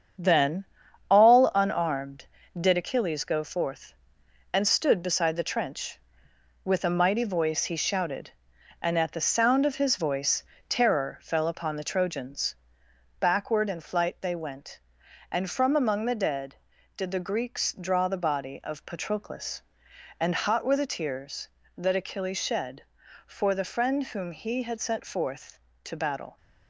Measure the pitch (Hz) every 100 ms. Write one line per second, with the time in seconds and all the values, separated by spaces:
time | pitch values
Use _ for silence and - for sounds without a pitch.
0 | _ - 180 160 139 175 - _ - -
1 | - 196 220 247 262 196 196 175 170 139
2 | 139 139 - - - 170 180 175 - 254
3 | 190 151 - 156 151 180 147 139 - -
4 | _ _ _ _ - 190 202 - 311 196
5 | 175 - 165 165 165 233 156 - - -
6 | _ _ - _ _ _ 190 190 180 175
7 | 180 214 233 180 160 156 - 165 - 190
8 | 170 135 - _ _ _ - - 170 170
9 | 160 165 - - 233 269 285 262 277 -
10 | 156 139 143 - - - _ - 240 156
11 | 135 - - 160 160 165 160 151 151 190
12 | 180 143 131 139 - - _ _ _ _
13 | _ _ 180 190 - 214 208 170 - 175
14 | 175 - 180 175 156 135 - - _ _
15 | - - - 180 190 - 262 294 240 208
16 | 233 226 180 139 139 - _ _ _ -
17 | 185 185 180 208 240 - - - 175 180
18 | 185 185 165 143 135 135 - 151 - 160
19 | - 208 - - - - _ _ _ -
20 | - - 170 - - 226 254 277 277 -
21 | 151 131 139 - - _ _ - 180 185
22 | 185 202 185 190 - 220 127 131 - _
23 | - - _ - 202 190 185 - 247 277
24 | 262 208 175 160 220 247 233 226 - 226
25 | - 190 143 139 - - _ _ - 160
26 | 156 139 - - _ _